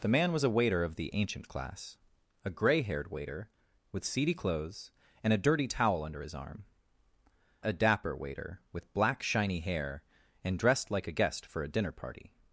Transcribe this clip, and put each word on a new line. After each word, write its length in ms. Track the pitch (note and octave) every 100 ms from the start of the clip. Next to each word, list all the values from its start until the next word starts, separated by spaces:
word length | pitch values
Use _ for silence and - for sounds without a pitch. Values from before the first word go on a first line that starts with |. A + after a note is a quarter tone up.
The 60 | G#2+
man 240 | C3 F3
was 120 | D#3+
a 60 | C3+
waiter 340 | A2 A#2+ F2+
of 120 | E2+
the 160 | D#2+ D#2+
ancient 340 | G2+ G2+ - -
class, 500 | - C2 - - - _ _ _ _
a 60 | G2
gray 320 | E2 A2 D#3+
haired 300 | G#2+ D2 D#2+
waiter, 400 | D2+ D2 D2+ A2 _ _ _ _
with 120 | F#2+
seedy 300 | - B2+ D3
clothes, 580 | - G2 D#2+ D#2+ G2 - _ _ _
and 80 | A2
a 60 | G#2+
dirty 300 | C3+ D#3 C3
towel 360 | - A2+ F2
under 200 | D#2 D2
his 100 | D2
arm; 320 | D2 C#2+ D#2+ - _ _ _ _ _ _ _ _ _
a 80 | G#2+
dapper 420 | E2+ A2 G#2 -
waiter, 460 | C#2 C#2+ C#2 D#2+ E2+ _
with 180 | F2 -
black 320 | G2 G#2+ C#3
shiny 360 | - A#2 G#2 F2
hair, 440 | E2+ E2+ C#2+ C#2+ _ _ _ _
and 160 | F#2 F#2
dressed 320 | A#2 C3+ -
like 160 | G2+ -
a 60 |
guest 320 | D#2+ F#2+ - -
for 180 | E2
a 60 | D2
dinner 220 | A2 F2+
party. 420 | - B1+ - - _ _